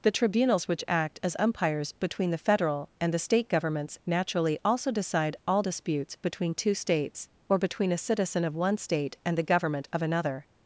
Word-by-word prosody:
The 215 - +6
tribunals 225 -2 +3
which 175 -3 -1
act 160 -3 0
as 180 -2 -2
umpires 160 -9 +1
between 185 0 -2
the 165 - 0
federal 160 -6 +1
and 170 0 +1
the 170 - +1
state 230 +7 +2
governments 155 -3 -1
naturally 170 -3 +1
also 245 +6 +2
decide 165 -8 0
all 190 +3 +3
disputes 165 -7 -2
between 175 -1 -3
two 205 +4 +1
states, 160 -7 -1 0.2
or 195 - +6
between 190 0 0
a 175 - +1
citizen 180 -3 0
of 160 -2 -3
one 185 +5 +1
state 150 -9 -2
and 170 -1 0
the 165 - +2
government 160 -5 +1
of 170 0 -1
another. 155 -4 -1
170 Hz, 185 wpm, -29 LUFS, 160-195 Hz, 0.2 s, The